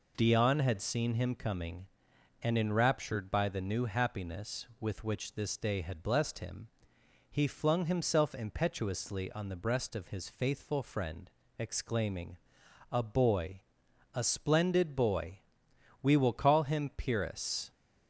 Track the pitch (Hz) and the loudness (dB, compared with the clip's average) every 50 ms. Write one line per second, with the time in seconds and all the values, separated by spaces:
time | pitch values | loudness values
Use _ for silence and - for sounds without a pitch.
0 | _ _ _ - 113 113 113 113 117 127 139 151 135 131 113 98 - - - 120 | _ _ _ 2 4 6 6 6 6 4 4 4 2 2 0 0 -4 -4 -2 -2
1 | 117 120 117 117 127 123 120 - - 110 98 90 85 82 87 90 95 - _ _ | 0 0 0 0 0 -2 -2 -2 -2 -2 -2 -2 -4 -6 -6 -10 -14 -16 _ _
2 | _ _ _ _ _ _ _ _ - 117 117 113 107 107 104 110 120 131 131 - | _ _ _ _ _ _ _ _ -2 0 2 2 2 2 4 4 4 4 2 0
3 | - - 110 104 95 95 - 104 101 101 92 98 92 95 107 117 123 110 95 120 | -4 -4 -4 -4 -2 0 0 2 2 2 0 -2 -2 -2 0 0 -2 -2 0 0
4 | 123 120 - 101 90 85 82 90 113 - - - - - 117 _ 110 110 104 - | -2 0 -2 -6 -6 -6 -6 -8 -8 -8 -10 -12 -12 -14 -14 _ -4 -4 -4 -4
5 | - 110 107 98 - - _ 104 104 98 - - - 107 101 98 82 85 92 80 | -4 -4 -4 -4 -6 -10 _ -6 -4 -4 -4 -4 -2 -2 -2 -2 -4 -6 -8 -6
6 | - 104 117 143 156 - - - 92 87 87 92 107 - _ _ _ _ _ _ | -4 0 0 0 0 -2 -6 -10 -10 -10 -10 -12 -14 -16 _ _ _ _ _ _
7 | _ _ _ _ _ _ - 147 147 135 - - - 151 160 180 180 151 180 175 | _ _ _ _ _ _ -2 0 0 0 -2 0 2 2 2 2 2 0 0 -2
8 | 160 - - 156 151 147 - - 113 104 _ - 160 175 - - 120 98 92 - | 0 2 2 2 2 2 -2 -6 -6 -6 _ -2 -2 -2 -2 -2 -2 -2 -2 -4
9 | - - 104 95 95 92 - 107 104 98 95 87 92 113 120 127 - - - 107 | -6 -6 -4 -4 -4 -4 -6 -6 -6 -6 -6 -4 -2 -2 -2 -2 -2 -6 -8 -8
10 | 90 - - 95 - - - _ 127 131 139 - - - 147 143 - - - 107 | -8 -6 -8 -8 -8 -10 -6 _ -2 -2 -2 -4 -4 -4 -4 -4 -4 -4 -4 -4
11 | 90 80 80 85 87 - _ _ _ _ _ - 117 - - - - - 113 113 | -4 -4 -6 -10 -14 -18 _ _ _ _ _ -8 -8 -6 -6 -8 -4 -2 0 0
12 | 110 104 95 90 85 90 85 - _ _ _ _ - - - - - _ - 123 | 0 0 -2 -4 -6 -8 -12 -16 _ _ _ _ -20 -20 -20 -20 -12 _ -2 -2
13 | 113 107 - 131 127 120 104 92 82 82 98 95 _ _ _ _ _ _ _ _ | -2 0 2 4 4 6 4 2 0 -4 -8 -14 _ _ _ _ _ _ _ _
14 | _ _ - 127 117 - - - - 143 151 160 175 185 175 180 180 156 139 131 | _ _ -6 -2 -2 -2 -2 -2 2 4 4 4 4 4 4 2 2 2 2 2
15 | 123 110 98 85 80 82 95 - _ _ _ _ _ _ _ _ _ _ - _ | 2 2 2 0 -2 -4 -10 -16 _ _ _ _ _ _ _ _ _ _ -18 _
16 | - 135 147 147 131 123 - - - 143 147 160 151 123 156 151 147 139 _ - | 4 4 6 6 6 4 2 4 4 6 6 6 2 0 -2 -2 -2 -4 _ -6
17 | - - 120 104 90 78 - - - - - - - - _ _ _ _ _ _ | -2 0 0 0 0 -2 -4 -8 -6 -6 -6 -6 -8 -10 _ _ _ _ _ _
18 | _ | _